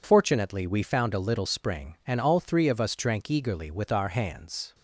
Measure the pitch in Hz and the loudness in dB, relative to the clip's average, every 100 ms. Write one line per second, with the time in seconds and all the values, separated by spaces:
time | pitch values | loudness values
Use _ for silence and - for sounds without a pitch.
0 | - 208 - 127 98 98 90 104 98 131 | 6 6 6 0 0 -4 -2 -2 0 0
1 | 117 98 95 110 95 - - 80 69 - | 0 0 0 -2 -2 -4 -4 -6 -8 -12
2 | - 123 135 175 - 170 156 117 110 - | -4 0 2 2 2 2 2 2 -2 0
3 | 123 110 - 147 127 90 90 87 104 107 | -2 -2 0 -2 0 -4 -6 -6 -2 0
4 | 98 104 98 - 82 - - _ | 0 -2 -4 -6 -12 -12 -12 _